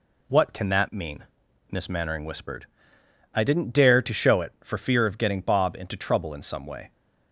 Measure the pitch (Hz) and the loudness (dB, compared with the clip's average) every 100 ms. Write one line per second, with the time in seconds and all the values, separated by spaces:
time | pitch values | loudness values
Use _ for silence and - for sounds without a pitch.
0 | _ _ _ 139 - - 98 98 101 104 | _ _ _ 2 2 -2 0 0 0 -4
1 | 80 73 - _ _ _ _ 95 - 90 | -8 -10 -18 _ _ _ _ -8 -4 -4
2 | 80 80 76 78 - 64 - _ _ _ | -4 -6 -8 -10 -10 -12 -14 _ _ _
3 | _ _ _ - 110 160 147 147 131 123 | _ _ _ -2 0 0 0 6 6 6
4 | - 113 139 101 85 _ - 104 - 123 | 2 0 4 2 0 _ -8 -6 0 0
5 | 110 98 107 98 92 101 92 - 92 - | 0 0 -2 0 0 2 2 -4 -10 -10
6 | - 110 82 73 - 71 71 64 50 _ | -2 -2 -2 -8 -6 -8 -10 -12 -14 _
7 | _ _ _ | _ _ _